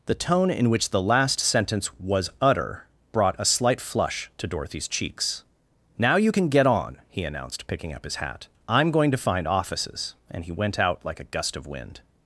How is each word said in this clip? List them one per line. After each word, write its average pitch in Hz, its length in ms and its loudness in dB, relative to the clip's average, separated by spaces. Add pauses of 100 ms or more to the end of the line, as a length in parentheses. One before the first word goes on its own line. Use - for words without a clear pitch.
The 110 100 2
tone 185 340 2
in 120 200 2
which 113 200 2
the 101 120 2
last 123 380 2
sentence - 600 0
was 95 300 -2 (120)
utter 107 460 0 (240)
brought 98 260 2
a 101 80 -6
slight 123 340 2
flush - 580 -4
to - 100 -8
Dorothy's 78 400 -6
cheeks. - 560 -6 (540)
"Now 123 180 2
you 214 160 4
can 190 200 2
get 135 180 6
on," 73 420 0
he 95 160 -6
announced, 71 440 -8
picking 80 260 -6
up 64 100 -12
his 73 140 -8
hat. 69 300 -8 (220)
"I'm 143 220 4
going 151 200 4
to 127 60 2
find 92 300 0
offices;" - 680 -2 (140)
and 87 160 -8
he 85 60 -10
went 98 280 -2
out 90 260 0
like 78 140 -6
a 71 60 -12
gust - 320 -4
of 67 100 -10
wind. 65 340 -10 (240)